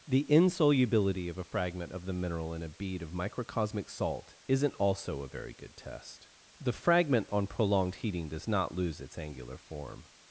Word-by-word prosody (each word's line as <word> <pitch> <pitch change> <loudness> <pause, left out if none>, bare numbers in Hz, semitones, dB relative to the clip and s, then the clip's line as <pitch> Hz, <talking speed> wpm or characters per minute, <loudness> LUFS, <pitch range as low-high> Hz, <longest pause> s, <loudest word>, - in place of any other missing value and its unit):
The 135 +1 +2
insolubility 130 - +5
of 85 - -9
a 90 - -5
fragment 90 -1 -4
of 90 -1 -8
the 95 - -3
mineral 85 -2 -3
in 80 0 -6
a 80 - -7
bead 95 +2 -6
of 85 0 -9
microcosmic 105 +2 -3
salt, - - -4
isn't 135 +1 +3
also 100 -7 0
a 70 - -9
very - - -9
good - - -17
test; - - -13 0.3
the 125 - -1
fragment, 165 - +4
on 100 -1 +1
prolonged 100 -4 +1
heating, 90 -8 -4
does 80 +5 -8
not 95 -7 +1
lose 85 -3 -2
its - - -13
angular 65 -5 -9
form. 75 -2 -12
95 Hz, 180 wpm, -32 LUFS, 85-115 Hz, 0.3 s, insolubility